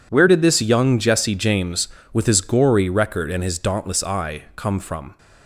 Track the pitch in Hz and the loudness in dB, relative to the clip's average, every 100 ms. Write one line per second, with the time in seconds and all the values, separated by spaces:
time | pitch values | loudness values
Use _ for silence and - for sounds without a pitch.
0 | _ 123 180 175 165 156 110 117 131 123 | _ 4 6 6 4 2 2 2 4 2
1 | 104 110 - 98 110 101 90 85 - - | 2 0 -2 -2 0 0 -2 -6 -8 -12
2 | - 113 113 104 - 120 139 107 92 95 | -4 -2 2 0 2 2 4 4 2 0
3 | 104 92 78 90 92 87 101 101 92 87 | -2 -4 -4 -4 -4 -4 -4 -4 -4 -6
4 | - 98 78 76 - - 107 98 - 82 | -4 -6 -6 -10 -14 -10 -4 -4 -6 -12
5 | 69 - _ _ | -12 -20 _ _